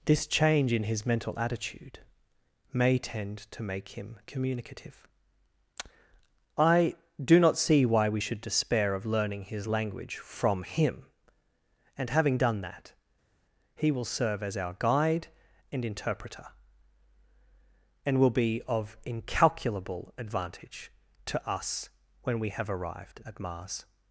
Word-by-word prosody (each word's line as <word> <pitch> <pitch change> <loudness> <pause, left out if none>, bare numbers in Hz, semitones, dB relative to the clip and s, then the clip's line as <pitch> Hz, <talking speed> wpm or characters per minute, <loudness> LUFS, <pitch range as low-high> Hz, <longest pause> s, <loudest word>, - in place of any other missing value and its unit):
This 150 -1 +4
change 150 -4 +4
in 110 -2 +1
his 110 -1 -2
mental 115 -3 -1
attitude 115 -2 -5 0.7
may 125 +1 +5
tend 105 -4 -7
to - - -11
make 95 -3 -6
him 110 +3 -11
communicative. 130 -2 -6 1.5
I 165 +2 +6 0.3
do 165 +6 +9
not 165 -2 +6
see 155 -4 +6
why 110 -2 +4
we 105 0 -1
should 105 +1 -3
despair 105 -2 +2
of 95 +2 -5
learning 105 -3 -1
his 105 +1 -7
language 110 -2 -3
from 95 -3 -1
him, - - 0 0.9
and 130 -3 -4
having 145 -3 +4
done 120 -5 +2
that, 95 -2 -12 0.8
he 155 - +1
will 125 -5 -1
serve 105 -1 -1
as 100 0 -4
our 90 -2 -4
guide 155 +8 +2 0.4
and 130 -4 -3
interpreter, 105 -2 -6 1.6
and 135 -2 +2
will 130 -1 +7
be 115 -1 +1
of 110 -3 -3
incalculable 115 - 0
advantage 95 -7 -7 0.4
to - - -3
us - - -3 0.3
when 120 - -1
we 110 -1 -2
have 105 +2 -5
arrived 90 -3 -7
at - - -14
Mars." 85 +1 -7
115 Hz, 130 wpm, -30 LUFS, 105-130 Hz, 1.6 s, do